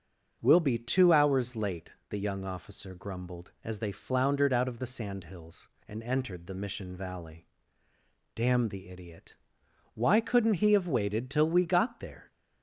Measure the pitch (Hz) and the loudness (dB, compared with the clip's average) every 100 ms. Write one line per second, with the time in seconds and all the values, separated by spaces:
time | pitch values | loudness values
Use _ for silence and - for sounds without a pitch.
0 | _ _ _ _ 117 170 151 117 - - | _ _ _ _ 4 6 4 -2 0 4
1 | 175 156 147 135 117 113 104 85 - - | 6 6 6 2 0 -2 -2 -2 -10 -20
2 | _ 104 101 98 95 92 - - 98 90 | _ -4 -2 -2 -4 -6 -8 -12 -10 -10
3 | 101 92 90 87 85 _ 113 104 107 - | -8 -8 -8 -10 -12 _ -8 -4 -6 -6
4 | - 131 135 143 143 123 127 117 127 - | -2 0 2 2 2 2 0 -4 -6 -4
5 | 104 98 80 90 82 - - _ - 107 | -4 -6 -8 -12 -12 -16 -20 _ -12 -10
6 | 117 131 123 90 87 95 101 - 92 90 | -2 -4 -2 -8 -8 -6 -4 -6 -8 -6
7 | 95 92 82 82 _ _ _ _ _ _ | -6 -6 -10 -14 _ _ _ _ _ _
8 | _ _ _ - 123 123 113 95 92 90 | _ _ _ -2 2 2 0 -4 -10 -12
9 | 87 82 - - _ _ _ _ _ - | -12 -16 -20 -20 _ _ _ _ _ -2
10 | 120 214 226 240 226 185 208 208 175 127 | 2 2 4 2 4 2 4 4 4 0
11 | 101 107 127 147 160 175 170 180 233 - | 2 -2 0 2 4 4 4 2 2 -4
12 | 82 - - _ _ _ | -12 -12 -20 _ _ _